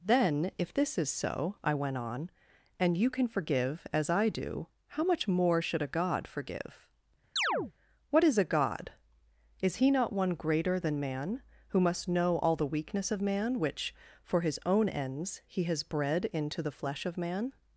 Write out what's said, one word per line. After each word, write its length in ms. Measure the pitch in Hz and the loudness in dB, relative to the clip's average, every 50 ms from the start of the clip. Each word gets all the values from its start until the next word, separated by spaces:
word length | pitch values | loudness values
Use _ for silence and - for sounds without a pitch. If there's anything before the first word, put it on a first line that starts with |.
| - | 2
"Then, 480 | 185 233 269 233 170 147 147 160 190 - | 2 4 4 4 2 2 0 0 -2 -2
if 160 | - 170 - - | -4 -6 -2 0
this 240 | - 285 - - | 0 0 0 0
is 140 | - 151 - | -2 -2 -2
so," 460 | - - - 95 - - 139 180 202 _ - | -2 -4 -4 -4 -2 -2 -4 -4 -6 _ -2
I 120 | 151 151 | -2 0
went 200 | 139 143 139 135 | 0 -2 -2 -2
on, 360 | 127 120 117 117 131 160 185 _ _ _ _ - _ _ _ _ - | -4 -4 -6 -6 -6 -8 -10 _ _ _ _ -20 _ _ _ _ 0
"and 180 | 185 175 170 | 2 2 2
you 140 | 170 220 254 | 2 2 0
can 160 | - 262 254 | 2 0 -2
forgive, 580 | 226 - 196 156 - 147 127 123 131 151 170 - - - | 0 0 -4 -2 0 0 2 2 0 -4 -6 -8 -2 -2
as 160 | 156 151 - | 0 0 2
I 200 | 170 190 220 220 | 2 2 2 0
do, 380 | - - - - - - 165 _ _ _ _ | 0 -2 -6 -4 -6 -6 -8 _ _ _ _
how 160 | _ - - 330 | _ -4 -2 2
much 240 | 370 349 - - | 2 2 2 2
more 340 | - 180 180 180 175 170 165 | 0 2 4 4 4 4 2
should 220 | 160 - - 151 147 | 0 0 -2 -2 -4
a 100 | 135 - | -2 -2
god 340 | 165 180 185 151 98 - | -2 0 0 -2 -2 -4
forgive? 640 | - - 147 135 - 90 - - - - - - _ _ _ _ _ _ _ _ _ _ - - - - 539 330 190 - _ _ _ _ _ _ _ | -6 -8 -8 -8 -6 -8 -8 -8 -10 -12 -18 -20 _ _ _ _ _ _ _ _ _ _ -2 0 0 0 -2 -4 -6 -10 _ _ _ _ _ _ _
What 120 | - 311 339 | 4 6 6
is 140 | 320 233 | 6 4
a 80 | 208 185 | 4 2
god? 460 | - - 156 139 117 - - - - - _ _ _ _ _ _ _ _ _ _ _ _ - | 2 2 2 2 2 0 -6 -10 -12 -16 _ _ _ _ _ _ _ _ _ _ _ _ -2
Is 160 | - 185 - | -2 -2 2
he 120 | - 254 277 | 4 4 4
not 240 | 269 262 247 - - | 4 4 2 0 0
one 220 | 196 190 185 175 | 0 2 0 0
greater 440 | 147 - 156 156 156 160 180 180 180 | 0 0 2 2 2 2 0 0 0
than 200 | 170 156 151 143 | 0 0 0 0
man, 420 | 143 135 131 131 139 175 226 269 - - - - - _ | -2 -2 -4 -4 -4 -4 -6 -6 -8 -16 -20 -20 -14 _
who 120 | - 190 | 2 2
must 260 | 185 175 175 - - | 2 2 0 -2 -2
know 300 | 185 175 175 175 180 175 160 | 0 0 2 2 2 2 2
all 160 | - 165 165 | 2 2 2
the 120 | 156 156 | 2 0
weakness 440 | 135 151 151 156 - - 196 196 - | -2 -2 -4 -4 -2 -4 -4 -2 -2
of 100 | 214 190 | -2 -2
man, 380 | 202 196 196 196 208 240 262 233 | 0 0 0 0 0 -2 0 0
which, 360 | 160 139 - - - - - - - - - - _ | 0 -2 -2 -4 -8 -8 -10 -12 -20 -20 -20 -20 _
for 180 | - - 175 | -2 0 0
his 180 | 170 160 147 - - | 2 0 -2 -2 0
own 260 | 175 190 214 220 190 | 2 2 4 2 2
ends, 520 | 143 147 139 131 131 143 170 - - - _ | 0 -2 -4 -4 -4 -6 -6 -8 -8 -12 _
he 160 | _ - 196 170 | _ -4 -2 0
has 200 | 170 170 143 - | 0 -2 -4 -4
bred 420 | _ - 147 143 139 151 180 196 | _ -2 -2 0 2 0 0 0
into 360 | - - 160 151 147 - - | -2 -2 -2 -2 -2 -4 -4
the 100 | 151 151 | -4 -4
flesh 360 | - - - 139 143 - - | -6 -4 -6 -6 -6 -4 -6
of 100 | 185 170 | -6 -4
man? 360 | 185 175 170 180 196 233 269 - _ _ _ _ | -4 -4 -2 -2 -4 -4 -6 -8 _ _ _ _